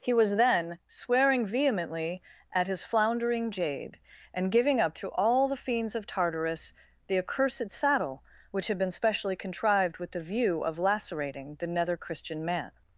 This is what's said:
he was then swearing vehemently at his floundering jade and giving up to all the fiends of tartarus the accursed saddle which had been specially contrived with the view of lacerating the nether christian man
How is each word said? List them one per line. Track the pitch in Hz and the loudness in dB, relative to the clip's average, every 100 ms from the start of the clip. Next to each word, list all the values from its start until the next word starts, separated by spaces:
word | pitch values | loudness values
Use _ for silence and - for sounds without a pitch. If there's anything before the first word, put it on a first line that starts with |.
he | - | 2
was | 233 214 | 4 4
then | 202 247 190 170 170 _ | 4 4 4 0 -10 _
swearing | - - 247 269 262 | -8 0 4 4 2
vehemently | 202 240 285 202 170 165 160 180 - - _ | 0 2 2 0 -2 -4 -4 -6 -14 -20 _
at | 185 | -2
his | 180 185 | 0 -2
floundering | - 226 214 233 240 233 233 | 0 2 2 2 0 -2 -2
jade | 196 165 139 - - - - - | -2 -2 -2 -8 -14 -20 -20 -10
and | - 185 | -4 2
giving | 226 254 262 | 4 4 2
up | 165 | 2
to | - 196 | -2 -6
all | - 208 254 269 | 0 2 4 2
the | |
fiends | 269 - 233 226 | 0 -2 -2 -2
of | 226 202 | -4 -4
tartarus | - 175 160 160 165 - - - _ | 0 0 0 -2 0 -2 -4 -20 _
the | - 190 | -2 -2
accursed | 185 - 269 - 214 | -2 -2 0 0 -2
saddle | - 285 277 151 135 - - - | 0 2 2 0 -6 -16 -20 -6
which | 196 185 | -4 -2
had | 190 | -2
been | 185 | 0
specially | - 226 208 196 | 2 2 2 -2
contrived | 185 190 - 220 202 180 - | -4 -6 -2 2 2 2 -2
with | 175 | -8
the | 175 | -6
view | 160 220 226 160 | -4 0 0 2
of | 151 160 | -2 0
lacerating | 190 208 - 160 143 139 139 151 | 0 0 -2 -4 -6 -6 -12 -8
the | 170 | -4
nether | 175 170 175 | 0 0 -2
christian | - 156 - 156 | -4 -8 -6 -6
man | 160 175 117 _ _ | -2 -4 -6 _ _